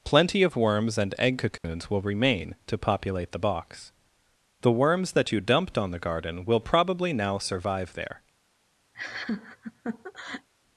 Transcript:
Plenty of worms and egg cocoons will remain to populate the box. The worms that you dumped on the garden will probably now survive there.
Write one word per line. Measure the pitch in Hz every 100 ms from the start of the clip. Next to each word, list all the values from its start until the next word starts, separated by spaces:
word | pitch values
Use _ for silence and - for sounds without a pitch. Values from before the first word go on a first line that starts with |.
Plenty | - 147 175 202
of | 185
worms | 127 110 104 113 107
and | 98 -
egg | 123 127
cocoons | 107 - 85 82 -
will | 101
remain | 101 101 131 101 82 90 -
to | 107
populate | - 98 101 92 87
the | -
box. | 107 87 - - - _ _ _ _ _ _ _
The | 127
worms | 117 143 180 180
that | 151 123
you | 110
dumped | 92 135 185 -
on | 95
the | 87
garden | 87 82 82 85
will | 92 117
probably | - 165 175 180 180
now | 131 101 101
survive | - 95 101 95 92
there. | - 80 - _ _ _ _ _ _ _ - - - - 208 - - 226 _ 233 226 - - - - _ _ _